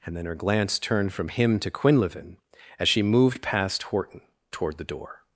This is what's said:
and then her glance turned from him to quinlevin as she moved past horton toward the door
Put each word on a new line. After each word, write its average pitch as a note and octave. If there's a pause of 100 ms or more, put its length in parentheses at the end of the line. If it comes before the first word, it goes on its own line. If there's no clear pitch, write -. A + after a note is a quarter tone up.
and E2+
then E2+
her E2+
glance G2
turned G2+
from E2+
him A#2
to -
quinlevin F#2+ (440)
as F2
she G#2+
moved B2
past F#2+
horton - (300)
toward D#2
the E2
door - (140)